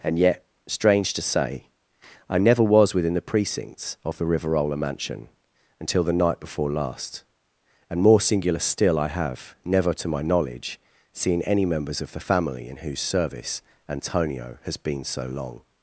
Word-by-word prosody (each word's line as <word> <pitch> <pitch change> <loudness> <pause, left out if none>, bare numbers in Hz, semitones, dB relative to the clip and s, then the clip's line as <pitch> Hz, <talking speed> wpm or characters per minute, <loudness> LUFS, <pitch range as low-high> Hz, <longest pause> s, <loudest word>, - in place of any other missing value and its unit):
And 80 +1 0
yet, 90 +1 +3 0.2
strange 100 -3 +3
to - - -3
say, - - -1 0.6
I 95 - +1
never 115 +5 +6
was 105 -2 +7
within 85 -2 +1
the 90 - 0
precincts 105 -3 -3
of - - -5
the 85 - -2
Riverola 80 -3 0
mansion 70 -2 -5 0.5
until 90 - +1
the 85 0 0
night 85 -1 +2
before 75 -1 -4
last, 75 -4 -5 0.7
and 85 +1 -2
more 110 +1 +9
singular 95 -6 +2
still 80 - +3
I 75 0 +1
have 75 -5 -6
never, 90 -1 +2
to 85 - -6
my 75 -3 -2
knowledge, 75 -7 -1 0.3
seen 85 -2 0
any 100 -1 +2
members 80 -5 -2
of - - -9
the - - -8
family 70 -11 -1
in 65 - -13
whose 75 -4 -6
service - - -2 0.3
Antonio 70 -4 -3
has - - -5
been 70 -4 -5
so 65 - -4
long." 65 -1 -9
85 Hz, 165 wpm, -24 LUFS, 75-90 Hz, 0.7 s, more